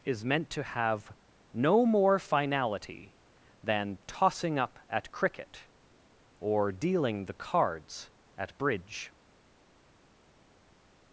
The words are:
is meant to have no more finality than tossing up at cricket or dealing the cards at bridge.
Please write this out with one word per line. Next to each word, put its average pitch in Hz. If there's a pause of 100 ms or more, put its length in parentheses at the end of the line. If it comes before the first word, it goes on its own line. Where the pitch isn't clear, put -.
is 113
meant 147
to 147
have 113 (400)
no 165
more 196
finality 139 (440)
than 101
tossing 175
up 127 (100)
at -
cricket - (720)
or 104
dealing 117
the -
cards 90 (280)
at 95
bridge. 110 (2000)